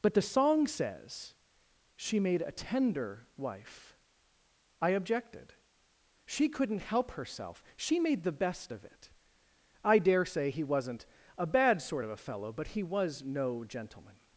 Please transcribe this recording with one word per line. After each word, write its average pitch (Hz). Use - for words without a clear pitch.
"But 208
the 202
song 294
says -
she -
made 180
a -
tender 143
wife," 113
I 165
objected. 202
"She -
couldn't 220
help 240
herself. -
She -
made 302
the 175
best 175
of 107
it. -
I 214
dare 185
say 143
he 151
wasn't 131
a 175
bad 226
sort 131
of 107
a 104
fellow, 107
but 151
he 214
was 170
no 131
gentleman." 107